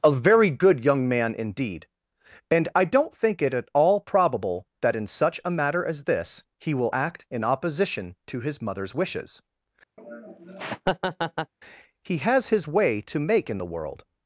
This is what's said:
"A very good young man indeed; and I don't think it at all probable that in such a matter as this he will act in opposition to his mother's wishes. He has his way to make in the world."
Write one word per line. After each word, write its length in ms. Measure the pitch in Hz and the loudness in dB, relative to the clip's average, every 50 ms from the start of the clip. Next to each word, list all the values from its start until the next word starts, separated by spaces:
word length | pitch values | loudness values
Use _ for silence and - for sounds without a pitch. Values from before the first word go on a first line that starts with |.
| - | 6
"A 80 | 151 | 4
very 380 | 143 127 117 185 220 226 220 190 | 4 4 4 6 6 6 6 4
good 340 | 135 - 175 196 180 127 113 | 2 4 4 4 4 6 4
young 240 | 143 139 139 127 | 2 2 4 2
man 280 | 127 123 120 117 113 107 | 2 2 2 0 0 -2
indeed; 500 | - 113 107 98 - 135 107 90 80 - _ _ _ _ _ _ _ _ - - - _ _ | -4 -6 -6 -4 -4 -4 -4 -6 -8 -12 _ _ _ _ _ _ _ _ -20 -20 -20 _ _
and 180 | 165 170 160 - _ | 2 2 2 2 _
I 120 | 180 190 | 0 0
don't 280 | 170 247 269 311 311 - | 4 2 2 2 2 -4
think 260 | - - 220 202 - | -2 -2 -2 0 0
it 140 | 151 135 131 | -2 0 0
at 160 | 123 110 _ | -2 -6 _
all 300 | _ 143 151 175 202 202 | _ 4 4 4 4 2
probable 640 | _ - - 190 180 156 127 104 95 95 90 90 - _ _ _ | _ 0 2 4 4 4 0 -2 -2 -4 -4 -4 -8 _ _ _
that 140 | - 120 113 | 0 0 0
in 100 | 113 107 | 0 -4
such 340 | 98 - - 151 170 - - _ | -4 -2 0 0 0 0 -4 _
a 60 | 180 | -4
matter 340 | 175 160 147 143 151 180 - | -2 -2 -2 -2 -2 -2 -4
as 200 | - 165 143 139 | -4 -6 -6 -2
this 360 | - 135 87 85 - - - _ _ _ | -2 -2 -2 -2 -8 -10 -14 _ _ _
he 160 | _ - 165 147 | _ -4 -4 -2
will 180 | 127 120 113 | 0 0 0
act 340 | - 131 139 170 - - - _ | 0 -2 -2 -4 -6 -10 -14 _
in 100 | - 120 | -6 -2
opposition 720 | 110 117 135 135 - 170 143 151 196 185 - - 95 87 90 _ _ | 0 0 0 0 -2 -6 0 0 -2 -2 -2 -6 -8 -10 -14 _ _
to 120 | - - 123 | -8 -8 -6
his 240 | 113 151 147 - | -6 -6 -8 -6
mother's 320 | 113 104 95 95 98 92 - | -6 -6 -4 -6 -6 -6 -4
wishes. 480 | 139 185 - - - - - - - _ _ _ _ _ _ _ _ _ _ _ - - - - - - 196 - - 170 180 185 190 - - - - _ 190 170 - - 185 165 _ 170 160 _ - 156 _ _ _ - - - - - _ _ _ _ | -4 -4 -4 -4 -8 -8 -10 -16 -20 _ _ _ _ _ _ _ _ _ _ _ -20 -18 -18 -18 -16 -16 -20 -20 -20 -20 -20 -14 -12 -8 -8 -8 -2 _ -2 -2 0 -4 -6 -4 _ -6 -4 _ -6 -8 _ _ _ -20 -20 -20 -20 -20 _ _ _ _
He 140 | - 185 | -4 -4
has 320 | 147 123 220 254 269 - - | -2 0 2 2 2 2 2
his 180 | 220 208 156 | 0 0 0
way 340 | 151 147 202 208 143 110 104 | 0 2 2 2 2 0 -2
to 180 | - - - - | -4 -4 -4 -4
make 300 | 147 165 226 214 - - | 0 2 0 0 0 -2
in 80 | 107 | -6
the 160 | 95 90 87 | -6 -4 -6
world." 320 | 82 82 78 71 67 69 _ _ _ _ _ | -6 -8 -8 -8 -10 -14 _ _ _ _ _